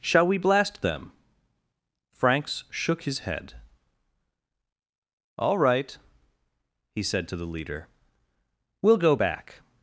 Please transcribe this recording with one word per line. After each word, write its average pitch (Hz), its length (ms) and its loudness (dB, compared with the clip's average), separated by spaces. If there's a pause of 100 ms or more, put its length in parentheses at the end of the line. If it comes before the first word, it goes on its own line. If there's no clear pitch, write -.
"Shall 175 260 4
we 196 100 0
blast 196 440 0
them?" 80 320 -4 (960)
Franks - 580 0
shook - 340 -4
his 135 160 -6
head. 82 340 -6 (1800)
"All 156 200 0
right," 135 400 2 (960)
he 104 100 -4
said 92 260 -2
to - 60 -6
the 85 100 -6
leader. 80 420 -8 (960)
"We'll 220 160 6
go 165 180 4
back." 95 480 -2 (220)